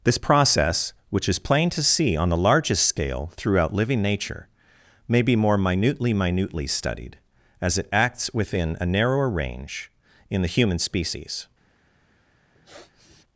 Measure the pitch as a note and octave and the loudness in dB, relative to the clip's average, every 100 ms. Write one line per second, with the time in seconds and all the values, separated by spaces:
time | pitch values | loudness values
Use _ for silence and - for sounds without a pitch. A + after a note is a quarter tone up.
0 | - - - D3 C#3 - D2+ E2 - - | 2 0 2 4 4 2 0 0 -6 -10
1 | _ G2 - F2+ - C#3+ E3+ - D3 - | _ -2 0 -2 0 2 2 0 0 2
2 | C#3+ D#2 F2 E2+ F#2+ D3 D3+ G2 - - | 2 2 0 2 4 2 2 0 0 -2
3 | C#2+ B1+ D#2 - A2 F#2+ D#2+ G2 A2+ B2+ | -4 -4 -8 -6 0 2 2 0 -2 0
4 | G2+ G2+ - - - _ _ _ _ _ | 0 -2 -6 -12 -16 _ _ _ _ _
5 | - A#2+ A#2+ A2+ G#2+ G#2 F#2+ F#2 A#2 - | 0 2 4 4 4 4 2 2 0 0
6 | A#2+ G2+ F2+ F2+ G2 E2 C#2 - C2 A1 | 0 0 2 0 -2 -4 -6 -4 -6 -8
7 | A#1 - _ _ _ _ F2+ F2+ - G2+ | -12 -16 _ _ _ _ -2 -2 -2 0
8 | A#2+ - - A2+ G2 G2 D#2+ E2+ F2 F#2+ | 0 -2 -6 -4 -2 -2 -2 -2 0 0
9 | A#2+ C3+ C3+ F2+ C2+ B1 C2+ - - _ | 0 0 -2 -2 -4 -8 -12 -14 -16 _
10 | _ _ _ G2 F2+ - A2+ E2+ - G2 | _ _ _ -2 0 2 2 0 -2 -4
11 | D#2 C2+ - - - _ _ _ _ _ | -4 -8 -10 -14 -14 _ _ _ _ _
12 | _ _ _ _ _ _ _ - - _ | _ _ _ _ _ _ _ -20 -20 _
13 | _ - _ | _ -20 _